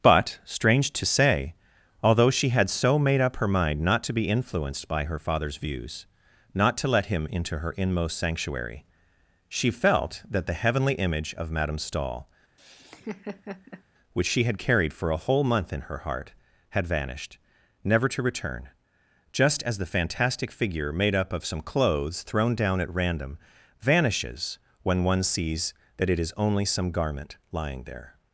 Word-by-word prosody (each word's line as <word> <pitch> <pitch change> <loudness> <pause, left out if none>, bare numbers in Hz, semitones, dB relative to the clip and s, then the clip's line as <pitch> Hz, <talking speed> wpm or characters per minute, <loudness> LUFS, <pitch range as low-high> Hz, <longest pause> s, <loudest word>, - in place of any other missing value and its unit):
But, - - +7
strange 130 +6 +3
to - - -2
say, 70 +4 +4 0.5
although 120 +3 +7
she 135 +1 +2
had 120 -6 +3
so 130 +7 +3
made 135 -2 +4
up 130 0 +2
her 110 - 0
mind 85 -6 +1
not 95 +8 +3
to 140 - -3
be 110 -3 0
influenced 90 - -2
by 75 -1 -2
her 80 0 -6
father's 75 -1 -3
views, 65 -5 -8 0.5
not - - +4
to - - -1
let - - +3
him 75 - -2
into 85 -2 -4
her 85 +1 -4
inmost 85 -4 -2
sanctuary, 80 -8 -4 0.6
she - - +1
felt - - +1
that - - -2
the 85 - -1
heavenly 135 +7 +2
image 80 - -2
of 80 -1 -7
Madame 75 -1 -2
Stahl, 75 -5 -5 1.8
which 90 0 0
she 125 -2 +3
had 115 -5 -1
carried 95 - +3
for 80 - -3
a 80 - +1
whole 135 - +2
month 115 - 0
in - - -6
her - - -9
heart, - - -7 0.4
had - - -1
vanished, 70 -5 -5 0.4
never 115 +6 +4
to 130 - -3
return, 65 - -4 0.6
just 145 +2 +4
as 120 -4 -3
the 90 - -4
fantastic 105 +7 -1
figure 80 -10 -3
made 100 +4 +2
up 95 -1 0
of 90 - -5
some 80 - -4
clothes 75 +2 0
thrown 115 +3 +1
down 95 -5 +1
at 90 +1 -4
random 85 -5 -3 0.4
vanishes - - +2 0.2
when 90 -1 +1
one 95 +1 +2
sees 85 -3 0 0.2
that 95 - 0
it 90 -2 +2
is 85 0 -3
only 105 -1 +1
some 90 -2 0
garment 75 -4 -4
lying 70 -6 -6
there. - - -15
90 Hz, 165 wpm, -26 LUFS, 80-115 Hz, 1.8 s, But